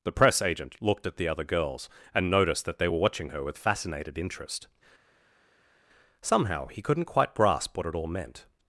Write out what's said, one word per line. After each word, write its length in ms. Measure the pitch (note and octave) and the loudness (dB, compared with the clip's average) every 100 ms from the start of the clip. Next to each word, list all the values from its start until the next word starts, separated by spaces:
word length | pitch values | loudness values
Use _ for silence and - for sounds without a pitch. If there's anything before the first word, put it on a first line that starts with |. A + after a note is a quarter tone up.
The 80 | - | -6
press 300 | - C3+ - | 6 6 6
agent 340 | G2 D#2+ C2+ - | 0 -2 -6 -2
looked 260 | G#2+ G2+ F#2+ | 0 0 -2
at 120 | - | -4
the 100 | E2 | -4
other 160 | D#2+ | -2
girls 460 | D#2 E2+ D2+ C2 - - - | -2 0 0 -6 -14 -18 -4
and 160 | G#2 F2+ | -2 2
noticed 340 | G2 F2+ D2+ - | 4 4 0 -4
that 120 | - | -2
they 100 | |
were 140 | F2 E2+ | 0 2
watching 320 | F2+ - D2 | 0 -2 -8
her 120 | D2 | -6
with 140 | C#2+ - | -8 -2
fascinated 640 | G#2+ G2+ F2+ D2 D2+ D2 | -2 -2 -4 -8 -8 -6
interest. 480 | F#2 - - - - _ _ _ _ _ _ _ _ _ _ _ _ _ _ _ | -8 -8 -10 -12 -14 _ _ _ _ _ _ _ _ _ _ _ _ _ _ _
Somehow 460 | - A3 A2+ D#2 C2+ | 0 2 2 -2 -6
he 160 | - | -8
couldn't 220 | - D3 | -2 -2
quite 300 | E3+ - C3+ | 0 0 0
grasp 420 | - G#2 D2+ - - | 4 4 4 -2 -6
what 100 | E2 | -4
it 80 | |
all 140 | D#2+ D#2+ | -4 -4
meant. 380 | F#2 B1 - - _ | -6 -8 -14 -20 _